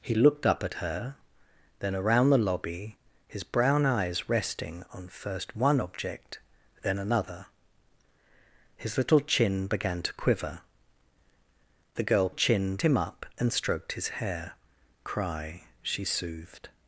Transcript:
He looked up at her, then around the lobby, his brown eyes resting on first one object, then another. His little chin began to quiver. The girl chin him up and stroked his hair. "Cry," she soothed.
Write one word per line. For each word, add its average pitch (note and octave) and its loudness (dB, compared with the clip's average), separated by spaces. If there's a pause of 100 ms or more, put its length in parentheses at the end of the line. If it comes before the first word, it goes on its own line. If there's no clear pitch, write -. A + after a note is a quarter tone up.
He A2+ -2
looked C#3+ 6
up G2 4
at F#2 -4
her, F#2 -4 (640)
then G2 -2
around A#2 4
the C#3 6
lobby, F#2+ -2 (300)
his G2 -10
brown C#3 2
eyes G2+ -2
resting F#2 -4 (100)
on F#2 -12
first - -8
one C3+ 2
object, - -6 (420)
then G2 0
another. G2 -2 (1300)
His - -4
little C#3+ 6
chin G2 0
began F#2 -2
to - -6
quiver. E2 -2 (1300)
The - -2
girl G2 4
chin G2 2
him D3+ 4
up - -4 (140)
and A#2+ 2
stroked - -2
his - -6
hair. F2 -6 (500)
"Cry," E2 -4 (180)
she - -4
soothed. E2 -8 (180)